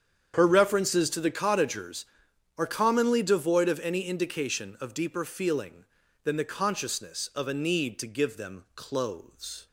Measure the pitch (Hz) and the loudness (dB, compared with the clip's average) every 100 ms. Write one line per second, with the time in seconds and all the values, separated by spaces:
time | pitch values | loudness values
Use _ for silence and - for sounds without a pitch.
0 | _ _ _ - 175 180 202 202 190 180 | _ _ _ 6 8 8 6 4 2 2
1 | 156 165 160 147 196 202 139 107 90 101 | 2 0 -2 0 0 2 2 -2 -10 -14
2 | - _ _ _ _ - 147 - 220 233 | -16 _ _ _ _ -6 -6 2 2 4
3 | 240 240 185 196 151 175 175 160 170 180 | 4 2 2 2 4 4 4 0 -2 -4
4 | 180 185 170 - 131 - 98 104 127 117 | -4 -4 -4 -4 -4 -4 -8 -12 -8 -4
5 | 165 175 160 - 180 147 92 85 _ _ | -4 -4 -8 -4 0 0 -4 -16 _ _
6 | _ _ - 151 147 - 202 190 131 - | _ _ -4 -2 -4 -2 -2 -2 -6 -6
7 | 95 - - - 135 139 156 175 131 104 | -8 -10 -8 -6 -4 -2 0 0 -2 -6
8 | 117 107 143 107 98 92 _ - - 135 | -8 -2 -2 -2 -12 -12 _ -20 -6 -4
9 | 120 85 - _ - - - | -2 -6 -14 _ -14 -14 -16